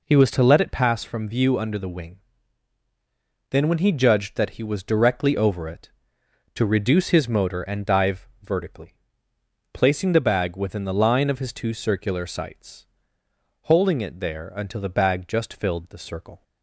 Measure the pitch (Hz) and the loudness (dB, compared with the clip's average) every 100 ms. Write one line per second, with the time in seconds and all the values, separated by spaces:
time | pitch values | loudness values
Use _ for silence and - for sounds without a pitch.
0 | _ 147 131 - 123 156 190 - 127 113 | _ 4 6 4 6 6 2 0 0 0
1 | - 113 107 117 131 117 107 104 95 90 | -6 -8 -6 0 0 0 -2 -4 -6 -8
2 | 82 92 _ _ _ _ _ _ _ _ | -12 -18 _ _ _ _ _ _ _ _
3 | _ _ _ _ _ 135 151 165 202 147 | _ _ _ _ _ 0 2 2 0 4
4 | 123 107 98 - 104 - 107 101 - 110 | 4 4 0 -4 -4 -4 -6 -6 -2 2
5 | 120 - 143 - 107 87 80 82 - _ | 2 2 -2 2 2 0 -8 -12 -20 _
6 | _ _ _ _ _ - 107 107 104 170 | _ _ _ _ _ -2 0 2 2 2
7 | - 165 120 107 92 90 92 101 98 98 | 4 2 2 0 0 -2 -6 -6 0 2
8 | 95 92 - _ - 95 85 - - _ | 2 -2 -12 _ -6 -4 -4 -16 -20 _
9 | _ _ _ _ _ _ _ - 131 151 | _ _ _ _ _ _ _ 0 2 2
10 | 190 170 113 95 90 90 98 107 98 95 | 2 2 2 0 -2 -4 -6 -4 -2 0
11 | 110 127 143 131 131 - 117 110 - 98 | 2 2 0 -4 -8 -6 -6 -4 -2 -2
12 | 107 90 87 - 85 - - - _ _ | -2 -6 -6 -8 -10 -14 -20 -20 _ _
13 | _ _ _ _ _ _ - 165 196 147 | _ _ _ _ _ _ 2 2 4 0
14 | 92 82 90 78 85 101 101 104 95 92 | -4 -6 -6 -6 -10 -8 -8 -6 -4 0
15 | 95 92 87 110 117 - 101 87 87 - | 0 0 -4 -6 -6 -6 -4 -4 -8 -18
16 | - 82 - 90 _ _ | -12 -12 -12 -20 _ _